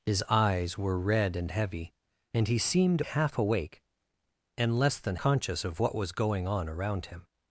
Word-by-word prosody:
His 105 -1 +1
eyes 95 -5 +2
were 95 -2 -1
red 100 -1 +1
and 85 0 -4
heavy, 90 -6 -4 0.4
and 115 -2 +2
he 120 +1 +2
seemed 180 +6 +3
half 150 -1 -1
awake, 105 -7 -1 0.7
and 120 0 +1
less 140 -2 +3
than 95 - -4
conscious 140 0 0
of 90 -2 -6
what - - +1
was 100 -5 -3
going 100 -3 -1
on 95 -5 -2
around 95 +1 -4
him. 90 0 -16
105 Hz, 175 wpm, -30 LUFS, 90-115 Hz, 0.7 s, seemed